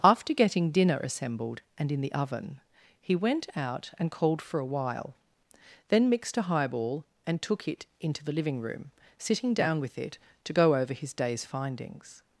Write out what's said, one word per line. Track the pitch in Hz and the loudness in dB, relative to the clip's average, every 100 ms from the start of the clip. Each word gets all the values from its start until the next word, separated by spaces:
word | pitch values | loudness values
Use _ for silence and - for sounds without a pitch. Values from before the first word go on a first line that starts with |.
After | 185 233 - | 8 6 0
getting | 302 214 180 170 | 4 4 4 2
dinner | 165 185 135 | 4 4 2
assembled | - - 127 117 117 117 _ - | -2 -6 -6 -4 -6 -8 _ -6
and | 147 | -4
in | 143 | -2
the | 135 | -2
oven, | 143 135 120 - 139 _ _ _ _ | -2 -4 -6 -8 -14 _ _ _ _
he | - | -2
went | 180 214 320 - | 0 2 -2 -4
out | - 135 127 - - | -6 -4 -6 -10 -4
and | 160 | -4
called | - 160 160 | 2 2 2
for | - 160 | -4 -6
a | |
while, | 131 139 127 117 127 - _ _ _ _ - - _ | -4 -4 -4 -6 -10 -16 _ _ _ _ -20 -20 _
then | 214 247 | 4 6
mixed | 240 - - | 2 0 -4
a | |
highball | 180 165 135 123 113 143 - _ - | 0 0 0 -2 -4 -4 -10 _ -4
and | 165 | -4
took | - 208 - | -2 -4 -4
it | - - _ | -8 -14 _
into | 160 139 | -6 -4
the | 151 | -4
living | 151 151 131 | -2 -2 -4
room, | 113 - 143 _ _ _ | -6 -10 -14 _ _ _
sitting | - 220 247 | -2 0 0
down | 208 165 160 | 0 2 0
with | 135 - | -4 -8
it | 131 - _ _ | -10 -12 _ _
to | - | -2
go | 165 165 | 4 6
over | 139 131 | 4 0
his | 131 139 | -4 -8
day's | - 123 120 | -4 -2 -2
findings. | - 135 135 127 - 139 - - _ _ | -6 -6 -6 -8 -12 -14 -20 -20 _ _